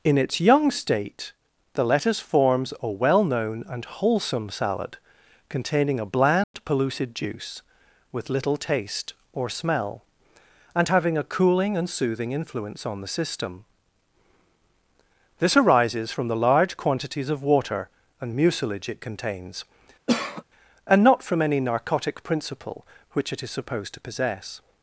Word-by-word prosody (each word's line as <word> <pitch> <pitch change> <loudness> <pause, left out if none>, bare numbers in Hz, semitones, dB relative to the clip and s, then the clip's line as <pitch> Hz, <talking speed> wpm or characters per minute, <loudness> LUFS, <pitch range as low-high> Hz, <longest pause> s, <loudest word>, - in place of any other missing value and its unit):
In 150 -3 +4
its 135 +4 +1
young 275 - +7
state, 430 +8 -3 0.4
the - - +2
lettuce 225 -3 +2
forms 130 -3 +2
a 120 - -3
well 185 - +4
known 115 - -2
and 120 -2 -8
wholesome 195 - -1
salad, - - -4 0.5
containing 140 0 0
a 110 - -5
bland 140 - +2
pellucid 135 -3 -1
juice, - - -7 0.5
with - - -7
little 135 +2 0
taste 135 -11 -3 0.2
or - - -4
smell, - - -3 0.7
and 175 -1 +3
having 170 -2 +3
a 145 - 0
cooling 185 +4 +2
and 175 +1 -2
soothing 120 -7 -3
influence 130 -8 -7
on 100 -2 -6
the 100 - -9
system. 105 - -5 1.7
This 180 +10 +4
arises 120 - +5
from 135 -2 -4
the 115 -1 -1
large 135 +10 +4
quantities 140 0 -2
of 145 -2 -3
water 125 -9 +1 0.3
and 120 -2 -7
mucilage 145 -9 +1
it - - -8
contains, 100 -5 -8 1.2
and 195 +1 +7
not 260 0 +8
from 170 -3 0
any 145 -3 +2
narcotic 130 +5 -2
principle 160 -3 -6 0.3
which - - -2
it - - -6
is - - -8
supposed - - -6
to - - -14
possess. - - -5
140 Hz, 140 wpm, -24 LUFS, 115-170 Hz, 1.7 s, not